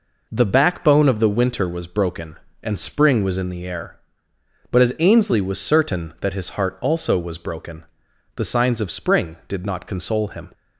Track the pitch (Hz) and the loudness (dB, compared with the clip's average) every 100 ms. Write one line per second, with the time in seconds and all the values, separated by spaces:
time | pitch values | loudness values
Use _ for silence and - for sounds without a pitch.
0 | _ _ _ 113 107 131 156 - 151 147 | _ _ _ 0 2 4 2 2 4 4
1 | 147 110 107 104 123 - 90 87 87 - | 4 2 2 2 0 0 -4 -4 -4 -2
2 | 95 87 80 78 _ _ 110 101 - - | -2 -2 -12 -14 _ _ -6 -4 -4 2
3 | 147 123 98 92 92 90 90 87 - - | 4 4 0 -2 -4 -6 -8 -8 -10 -18
4 | _ _ _ _ _ _ _ 123 123 - | _ _ _ _ _ _ _ 2 2 4
5 | 170 233 - 113 95 98 - 156 151 90 | 4 4 4 0 0 -2 2 2 2 -4
6 | 82 - 98 95 90 - 95 - 135 160 | -6 -4 -4 -4 -6 -4 -4 -2 -4 -2
7 | - 95 85 80 95 82 - 80 - _ | 0 -2 -2 -8 -8 -8 -10 -16 -18 _
8 | _ _ _ - 113 120 127 113 101 - | _ _ _ -6 -2 0 0 0 -2 -4
9 | - 185 85 82 _ 95 98 90 - 95 | 0 0 0 -12 _ -6 -6 -8 -6 -6
10 | - 110 104 90 82 _ _ | -2 -2 -4 -8 -16 _ _